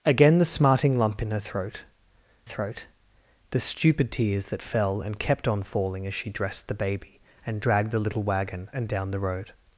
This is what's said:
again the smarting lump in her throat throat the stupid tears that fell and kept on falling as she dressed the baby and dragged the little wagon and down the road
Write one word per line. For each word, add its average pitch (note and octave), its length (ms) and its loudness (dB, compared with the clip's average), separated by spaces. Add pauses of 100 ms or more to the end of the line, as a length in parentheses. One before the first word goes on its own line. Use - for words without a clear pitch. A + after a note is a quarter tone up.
again D3 340 8
the F3 60 6
smarting C3+ 520 4
lump G#2+ 240 0
in A2 80 -4
her G#2+ 100 -2
throat G2+ 440 -8 (600)
throat - 420 -8 (680)
the B2+ 80 0
stupid D3+ 500 2
tears G2+ 360 0
that - 140 -8
fell G2+ 400 -2
and G#2 180 -6
kept - 280 -2
on G#2 160 0
falling F#2+ 440 -4
as G2 80 -6
she - 140 -8
dressed G2 380 -4
the - 80 -6
baby G2+ 460 -6 (260)
and G#2+ 140 -4
dragged G#2+ 320 2
the A2+ 80 0
little G#2 240 -2
wagon G2 500 -4
and B2 120 -4
down G2 240 -4
the G2 80 -4
road F#2 340 -6 (240)